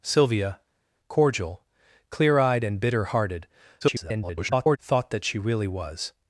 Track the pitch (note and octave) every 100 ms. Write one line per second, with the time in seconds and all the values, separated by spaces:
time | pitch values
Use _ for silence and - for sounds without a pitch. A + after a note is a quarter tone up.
0 | - D3+ C3+ A2 G2 G2 _ _ _ _
1 | _ - D3 A2+ E2+ F#2 _ _ _ _
2 | _ - D3+ C#3+ C3 B2 A2 G2+ A#2+ A#2
3 | G2 A#2+ G#2 F2 - _ - _ - -
4 | - G#2+ F2+ E2 F#2+ C3 D3+ C#3+ - C3
5 | - G#2+ - G#2+ G#2 A2+ G2+ F#2 D#2 E2
6 | - _